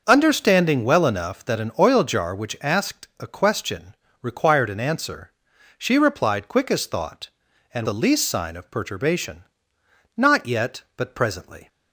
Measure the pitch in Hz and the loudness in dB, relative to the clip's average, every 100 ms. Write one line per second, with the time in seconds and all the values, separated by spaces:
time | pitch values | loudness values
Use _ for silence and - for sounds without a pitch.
0 | - 262 311 - - 185 170 139 110 170 | 6 6 6 2 4 4 4 2 4 4
1 | 151 98 85 95 - 98 110 - 208 262 | 4 0 -6 -8 -6 -6 -4 2 4 4
2 | 143 110 85 98 107 - 143 180 - - | 2 -2 -4 -6 -8 -8 -2 -2 -4 -14
3 | - _ - - 196 208 - 87 87 _ | -20 _ -16 0 0 0 -8 -10 -12 _
4 | _ _ 120 - 165 151 110 101 131 165 | _ _ -12 0 2 4 2 -4 -6 -6
5 | - 80 - _ _ _ _ _ - 269 | -8 -12 -18 _ _ _ _ _ 0 2
6 | 294 - 113 101 - 247 262 180 - 95 | 2 0 -2 -2 -2 -2 0 -4 -4 -6
7 | 78 - - _ _ _ _ 123 113 104 | -6 -10 -20 _ _ _ _ -6 -4 0
8 | 202 302 - 107 82 85 - 117 101 98 | 0 0 -2 -4 -6 -12 -10 -8 -8 -4
9 | 143 175 - 82 _ _ _ _ _ _ | -2 -2 -6 -14 _ _ _ _ _ _
10 | _ - 277 294 117 117 120 - _ - | _ 0 2 2 0 -2 -2 -6 _ -10
11 | 127 - 117 90 - 78 _ _ _ | -10 -2 -2 -2 -14 -20 _ _ _